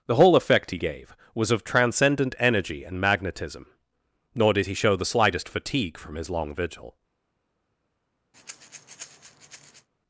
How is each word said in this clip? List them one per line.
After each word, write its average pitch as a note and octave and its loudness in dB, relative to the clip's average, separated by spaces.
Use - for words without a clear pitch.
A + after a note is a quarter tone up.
The A#2+ 0
whole E3+ 8
effect A#2+ 2
he F2+ -8
gave D2 -8
was A2+ -2
of A#2 0
transcendent C3 0
energy G2 0
and F2+ -10
magnetism, F2+ -2
nor G#2+ 4
did G2 0
he G2 -6
show G2+ 2
the F#2 -6
slightest G2+ 0
fatigue - -6
from D2+ -14
his D#2+ -8
long D#2+ -4
vigil. D2+ -8